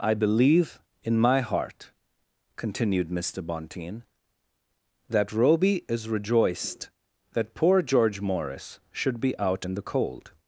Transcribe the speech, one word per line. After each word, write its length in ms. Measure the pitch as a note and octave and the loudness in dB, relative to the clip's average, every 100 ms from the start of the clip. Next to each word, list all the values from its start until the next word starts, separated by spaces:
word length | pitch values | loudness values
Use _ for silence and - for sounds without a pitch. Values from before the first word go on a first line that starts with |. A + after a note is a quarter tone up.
"I 120 | G#2+ | 0
believe 640 | A2 G#2 A2 C3 E3 E3 - _ _ | 0 2 4 4 4 2 -6 _ _
in 160 | A2+ A2+ | -2 2
my 220 | A#2 C3+ | 4 2
heart," 500 | A#2+ F2+ B1+ - - _ _ _ _ _ _ | 0 -2 -4 -10 -20 _ _ _ _ _ _
continued 560 | - A2+ G2 A2 F#2 E2 | -8 -8 -2 0 0 0
Mister 280 | F2 - - | -4 -4 -8
Bonteen, 640 | E2 E2 D#2+ F2+ E2 A2 - _ _ _ _ _ _ _ _ _ _ | -6 -8 -8 -10 -10 -12 -16 _ _ _ _ _ _ _ _ _ _
"that 240 | A2 G2+ | 0 0
Roby 540 | G#2+ B2+ D#3+ F#3+ G3+ - | 2 4 4 2 0 -2
is 220 | A#2 A2 | -6 -2
rejoiced 800 | G#2+ G#2 A#2 G2+ F2 - - - _ _ _ _ | -4 2 2 2 0 -10 -10 -16 _ _ _ _
that 200 | - A2 | -4 -4
poor 300 | - E3 F#3+ | 0 2 4
George 360 | C#3 C3 A2+ G2 | 4 2 2 0
Morris 600 | G2 F#2 C#2+ C#2 - - _ | -2 -2 -4 -8 -14 -20 _
should 280 | - C3+ A#2 | -4 -4 -2
be 180 | C3 - | -4 0
out 300 | G2 F#2+ | 0 0
in 100 | F#2 | -2
the 80 | F#2+ | -6
cold." 480 | - C3+ E2 B1+ - _ | -4 -2 -2 -6 -16 _